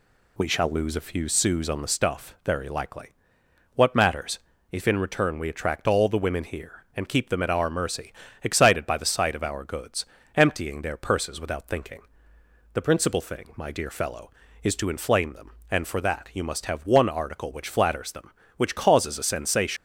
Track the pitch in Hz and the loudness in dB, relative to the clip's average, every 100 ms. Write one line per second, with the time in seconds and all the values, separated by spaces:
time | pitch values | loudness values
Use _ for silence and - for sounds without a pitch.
0 | _ _ _ - 85 - 80 80 78 85 | _ _ _ -6 -2 0 0 0 -2 -4
1 | - 87 78 - 104 85 80 73 73 - | -6 -6 -2 2 2 2 -2 -4 -4 0
2 | 90 71 - - - 73 69 76 69 - | 0 -2 -14 -8 -4 -4 -4 -6 -6 -12
3 | - _ _ _ _ _ _ - 123 123 | -18 _ _ _ _ _ _ 4 6 8
4 | 101 71 - - _ _ _ 92 113 101 | 4 4 -8 -10 _ _ _ -2 0 0
5 | 92 - 92 78 80 - 87 76 - 101 | -2 0 -2 0 -6 -2 -4 0 2 4
6 | 107 107 92 90 82 87 - - _ - | 4 2 0 -2 -4 -10 -12 -20 _ -10
7 | 95 139 - 92 87 87 82 82 87 - | -2 -2 0 -2 0 0 0 -2 -4 -6
8 | - - - - - - 120 92 - 78 | -12 -20 -20 -8 -2 6 6 6 0 -2
9 | - - 85 78 78 71 69 76 64 - | -2 0 -2 -2 -6 -6 -8 -10 -8 -10
10 | - _ _ - 151 - 80 71 78 71 | -10 _ _ 4 4 4 -8 -6 -8 -8
11 | - 73 - 76 78 76 - 85 - - | 0 0 0 -10 -8 -8 -6 -8 -8 -18
12 | - - - - _ _ _ - - 160 | -20 -20 -20 -20 _ _ _ -4 0 2
13 | - - - - - - 76 73 73 - | 2 -2 -4 -14 -14 -12 -8 -6 -8 -6
14 | 73 60 60 _ - - 107 - 95 78 | -6 -6 -18 _ -20 -4 -4 -2 -4 -4
15 | - 107 80 69 - - - 95 82 95 | 2 2 2 -10 -20 -20 -4 -4 -2 -2
16 | 95 82 - 95 80 73 - 78 92 131 | -2 -2 -6 -6 -4 -6 -6 -6 4 6
17 | 113 78 76 76 73 76 - - 90 71 | 6 0 -6 -6 -8 -8 -4 2 2 2
18 | - - - _ _ - 123 - - 143 | -10 -14 -18 _ _ -4 -2 2 6 6
19 | - 73 - 90 73 110 90 - | 4 -6 -4 -4 0 0 0 -2